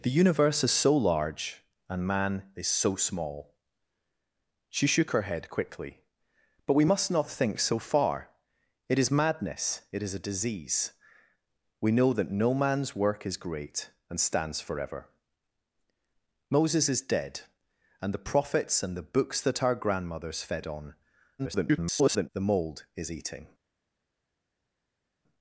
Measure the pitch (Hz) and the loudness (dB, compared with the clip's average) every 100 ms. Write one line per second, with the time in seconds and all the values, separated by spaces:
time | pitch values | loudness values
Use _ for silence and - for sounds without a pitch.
0 | - 139 185 156 147 147 123 - 135 147 | 2 6 6 6 4 4 2 4 4 6
1 | 98 80 76 - - - _ _ _ 92 | 4 4 0 -4 -10 -12 _ _ _ -4
2 | 92 98 98 98 95 - - - 107 95 | 0 0 0 -2 -6 -8 -4 0 0 0
3 | - 92 76 73 - _ _ _ _ _ | -2 -2 -6 -10 -16 _ _ _ _ _
4 | _ _ _ _ _ _ _ - 143 - | _ _ _ _ _ _ _ 0 2 2
5 | 156 117 95 85 - - - - 71 - | 2 0 0 -6 -4 -4 -4 -8 -10 -12
6 | _ _ _ _ _ _ - 143 156 190 | _ _ _ _ _ _ 2 4 6 4
7 | - 175 143 - 117 - - 113 - 147 | 2 0 -2 0 0 0 0 -2 0 2
8 | 117 69 - _ _ _ _ _ _ 127 | 2 -2 -8 _ _ _ _ _ _ 2
9 | 123 143 160 160 90 73 - - _ 101 | 4 2 2 0 -6 -4 -6 -6 _ -6
10 | 101 92 101 95 117 101 71 - - _ | -4 -6 -6 -4 -4 -4 -4 -4 -4 _
11 | _ _ _ _ _ _ _ _ 110 117 | _ _ _ _ _ _ _ _ 2 4
12 | 127 110 90 98 117 135 139 139 135 98 | 4 2 0 2 2 2 0 0 -4 0
13 | 101 101 101 90 90 76 73 - - _ | 0 0 -6 -6 -6 -8 -6 -10 -12 _
14 | _ 85 - 95 78 76 - 73 69 71 | _ -4 0 0 -2 -6 -6 -6 -6 -10
15 | - _ _ _ _ _ _ _ _ _ | -14 _ _ _ _ _ _ _ _ _
16 | _ _ _ _ _ 143 160 160 143 123 | _ _ _ _ _ 2 4 2 2 -2
17 | - 95 69 - - _ _ _ _ _ | 0 -2 -2 -12 -18 _ _ _ _ _
18 | 95 101 - 143 - 156 - - 92 90 | -6 -6 0 0 2 -2 0 -2 -2 -6
19 | 82 127 - - 135 - 127 120 107 95 | -2 0 0 -2 -2 0 0 0 0 -2
20 | 87 80 80 78 - 82 80 76 73 - | -4 -6 -8 -8 -6 -6 -6 -10 -12 -16
21 | _ _ _ - 131 101 80 147 85 - | _ _ _ -10 -4 -2 0 0 0 2
22 | 135 107 85 98 98 98 80 76 - - | 2 2 -2 -2 0 0 0 -8 -14 -10
23 | 80 80 - 65 - _ _ _ _ _ | -8 -8 -10 -12 -16 _ _ _ _ _
24 | _ _ _ _ _ _ _ _ _ _ | _ _ _ _ _ _ _ _ _ _
25 | _ _ _ _ | _ _ _ _